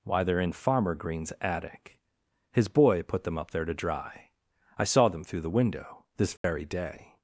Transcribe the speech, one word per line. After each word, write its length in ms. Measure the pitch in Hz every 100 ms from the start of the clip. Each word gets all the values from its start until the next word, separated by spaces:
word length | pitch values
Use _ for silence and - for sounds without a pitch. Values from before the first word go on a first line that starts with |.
"Why 200 | - 90
they're 160 | 92 90
in 140 | 90
Farmer 420 | - - 131 95
Green's 360 | 80 82 82 80 -
attic. 580 | 98 82 80 - - _ _ _ _ _ _
His 160 | - 101
boy 360 | - 139 90
put 200 | - 95
them 140 | - 80
up 140 | -
there 140 | 82
to 80 | 80
dry. 580 | 80 87 73 - - - _ _ _ _ -
I 60 |
saw 260 | 104 135 117
them 140 | 82
through 180 | - 90
the 80 | 80
window, 560 | 107 123 - - - _ -
this 160 | 101
very 320 | - 87 78
day." 520 | 78 90 82 - - _